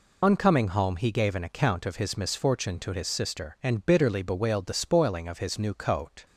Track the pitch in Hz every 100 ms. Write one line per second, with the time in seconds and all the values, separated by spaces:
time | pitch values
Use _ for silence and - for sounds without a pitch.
0 | _ _ 190 196 196 151 104 104 95 87
1 | 120 104 104 95 85 - 139 87 101 -
2 | 101 - 92 - 143 123 - 87 - 92
3 | 80 - 107 - 76 - 135 113 - 175
4 | 135 101 92 92 113 104 92 - - 170
5 | 143 85 85 82 92 - 104 - - 82
6 | 76 - -